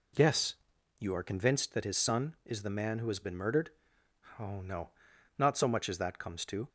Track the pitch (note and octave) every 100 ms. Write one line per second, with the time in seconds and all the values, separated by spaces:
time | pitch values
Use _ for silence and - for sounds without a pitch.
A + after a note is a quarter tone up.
0 | _ - D3+ - - - _ _ _ _
1 | G2+ F2+ F2+ F#2+ A#2 C#3 - A2+ G#2 F#2
2 | - A#2 D3 D#3 - A2 G2+ G2+ A2 A2+
3 | A#2 G2 G2 F2+ G2+ D3 D#3+ _ _ _
4 | _ _ - - G2+ G2 F#2 F2+ E2 _
5 | - - _ - C#3 - C3+ A2+ - F2+
6 | F2+ - F2+ F2 - G2 B2